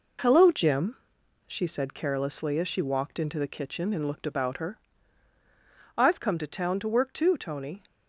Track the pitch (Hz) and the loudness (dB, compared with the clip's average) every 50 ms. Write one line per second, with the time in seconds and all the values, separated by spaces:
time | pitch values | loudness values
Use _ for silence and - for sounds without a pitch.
0 | _ _ _ - - 247 262 320 381 359 - - 175 156 135 139 160 214 262 _ | _ _ _ -2 2 6 8 10 8 8 6 4 2 2 2 2 -2 -4 -6 _
1 | _ _ _ _ _ _ _ _ _ _ - - 185 160 - - 139 139 _ - | _ _ _ _ _ _ _ _ _ _ -4 -4 -4 -2 -2 -4 -4 -4 _ -6
2 | - 143 139 135 139 139 - - - 151 147 156 180 - - 196 151 135 135 131 | -4 -2 -2 0 -2 -2 -4 -4 -4 -2 -2 -2 -2 -2 -2 -4 -2 0 0 -2
3 | 139 - _ - 160 151 - 156 143 143 - - 139 - - - 170 208 214 160 | -2 -4 _ -6 -6 -4 -2 -4 -4 -4 -4 -8 -8 -8 -6 -4 -4 -2 -2 -2
4 | 147 143 147 - - 151 139 143 131 127 131 - 160 180 226 _ _ _ _ _ | -2 -4 -4 -4 -8 -6 -4 -2 -2 -2 -4 -6 -8 -8 -8 _ _ _ _ _
5 | _ _ _ _ _ _ _ _ _ _ _ _ _ _ _ _ - _ _ - | _ _ _ _ _ _ _ _ _ _ _ _ _ _ _ _ -20 _ _ 2
6 | 247 294 359 - - 233 175 160 156 147 - - 180 175 185 196 208 220 214 240 | 2 2 2 2 -2 -2 -2 -2 -4 -6 -6 -4 -2 -2 -2 -2 -4 0 0 0
7 | 262 - _ - 311 359 359 - - 170 151 143 135 139 175 208 _ - _ _ | 0 -2 _ 0 0 0 0 0 -4 -8 -8 -6 -8 -8 -10 -12 _ -20 _ _
8 | _ | _